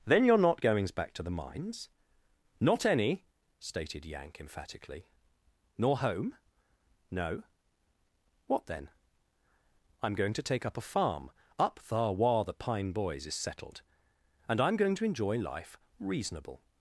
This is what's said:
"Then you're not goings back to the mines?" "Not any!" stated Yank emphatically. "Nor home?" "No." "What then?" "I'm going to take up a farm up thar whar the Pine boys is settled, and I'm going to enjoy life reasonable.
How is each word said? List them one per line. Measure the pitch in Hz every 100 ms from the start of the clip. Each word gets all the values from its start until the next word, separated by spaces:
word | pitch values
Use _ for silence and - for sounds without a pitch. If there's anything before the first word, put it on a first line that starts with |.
"Then | - 180
you're | 254 226
not | 175 -
goings | 117 104 98
back | - 82
to | -
the | 87
mines?" | 87 67 - 196 226 - _ _ _ _ _ _ _
"Not | 135 233
any!" | 226 151 107 190 _ _ _ _
stated | - - 78 76
Yank | 78 73 71 -
emphatically. | 73 - 67 - - 71 - _ _ _ _ _ _ -
"Nor | 120 139
home?" | 131 90 208 - _ _ _ _ _ _ _
"No." | 90 82 - - _ _ _ _ _ _ _ _ _ _
"What | 262 -
then?" | 78 64 _ _ _ _ _ _ _ _ _ _ _
"I'm | 113
going | 101 101
to | 107
take | - 127
up | 117 -
a |
farm | - 196 160 76 67 _ _ -
up | 185 -
thar | - 110 113
whar | 95 120 117
the | 101
Pine | - - 107 98
boys | 95 95 69
is | 76
settled, | - - 78 65 - _ _ _ _ _ _ -
and | 113
I'm | 147 220
going | 196 98
to |
enjoy | 220 165 101 117
life | 82 76 - - _ _
reasonable. | 98 90 95 80 69 65 _ _